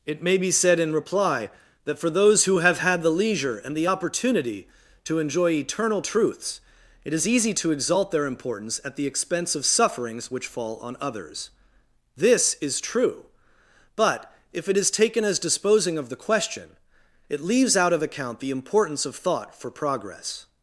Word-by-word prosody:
It 150 +1 -7
may 180 +2 +4
be 185 -1 -1
said 180 -1 +5
in 160 -2 0
reply 180 +5 -1 0.4
that 150 0 -5
for 170 - -1
those 200 +3 +6
who 190 -1 +3
have 180 0 +5
had 180 +1 +2
the 165 - +4
leisure 190 -4 0
and 145 - -9
the 160 +3 0
opportunity 180 - -1 0.4
to 160 0 -2
enjoy 170 +3 +1
eternal 195 +6 -1
truths'' - - -1 0.4
it 145 - -8
is 160 +5 +1
easy 230 -3 +3
to 165 - 0
exalt 175 +7 0
their 150 -3 0
importance 120 -4 -6
at 140 -1 -9
the 140 - -3
expense 175 +4 -1
of 145 -4 -6
sufferings 120 - +1
which 130 -1 -6
fall 110 -2 -8
on 120 +1 -10
others. 140 0 -8 0.7
This 455 -2 +5
is - - -2
true; 435 0 -2 0.7
but, - - 0 0.2
if - - -8
it 195 - +2
is 195 -2 +5
taken 220 +2 +2
as 200 -4 +1
disposing 180 0 +2
of 130 -4 -9
the 130 - -8
question, 220 0 -2 0.5
it 145 - -5
leaves 230 - +3
out 175 -1 +4
of 160 -2 +1
account 130 -7 -6
the 135 - -6
importance 145 +3 0
of 140 - -9
thought - - -4
for - - -9
progress. - - -6
170 Hz, 175 wpm, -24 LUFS, 145-200 Hz, 0.7 s, those